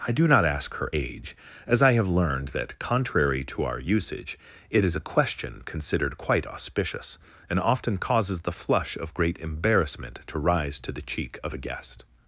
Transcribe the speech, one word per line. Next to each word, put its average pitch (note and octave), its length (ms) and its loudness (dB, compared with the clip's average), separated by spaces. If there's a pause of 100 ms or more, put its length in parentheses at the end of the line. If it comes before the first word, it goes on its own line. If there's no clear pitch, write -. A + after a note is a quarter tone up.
I A#2+ 40 0
do D3 160 4
not A#2+ 180 8
ask C#2+ 300 0
her - 160 -4
age, B1 440 -4 (300)
as A#2 160 4
I C3 120 6
have G#2+ 140 4
learned D2 420 2
that, - 280 -6
contrary D2+ 680 0
to C#2+ 200 -4
our B1 160 -2
usage, E2 580 -2 (320)
it G#2 140 4
is E2+ 100 2
a F2 60 0
question - 640 -2
considered D2+ 540 -2
quite - 280 0
auspicious, - 720 -4 (300)
and F#2 120 0
often A#2 380 0
causes F#2+ 420 0
the E2+ 120 -2
flush - 440 0
of - 180 -6
great E2+ 240 0
embarrassment E2 880 0
to - 140 -6
rise D2+ 400 2
to - 120 -6
the - 100 -8
cheek - 420 -6
of D#2 100 -6
a C#2 40 -8
guest. - 460 -10 (240)